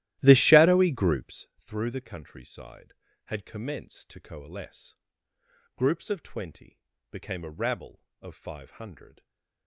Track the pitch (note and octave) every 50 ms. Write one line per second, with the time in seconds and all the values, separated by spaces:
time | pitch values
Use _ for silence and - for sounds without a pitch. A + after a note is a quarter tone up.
0 | _ _ _ _ - C3+ C#3 - - - D#3 D3+ D#3+ F3 F3+ F#3 F#3 F3 C#3 -
1 | G#2 F2 D2+ C2 - - - - - _ _ _ _ - G#2+ G#2+ A2+ A#2+ A#2 C3
2 | _ - A2 E2 D#2 - - C2+ B1+ - - - B1+ A#1 A1 G1+ G1+ _ _ _
3 | _ _ _ _ _ - A2 G#2 - - - G#2 A2+ C3+ D3 G#2+ - - - -
4 | - _ - - - - E2 D2+ C#2+ D2+ F2 G2+ D#2+ - - - - - _ _
5 | _ _ _ _ _ _ _ _ _ _ _ _ _ _ _ - B2+ C#3 E3 _
6 | - - G#3 F3 _ - - A#2 F#2+ E2 D2 - - - _ _ _ _ _ _
7 | _ _ - F#2+ - - F#2+ F2 E2 D#2 D#2 E2 A2 B2 B2 F#2 D2 B1 B1 _
8 | _ _ _ _ - F#2+ D#2+ - _ F#2 D#2 C#2+ C#2 - - - A2+ G#2+ D#2+ -
9 | G#1+ G#1+ - _ _ _ _ _ _ _ _ _ _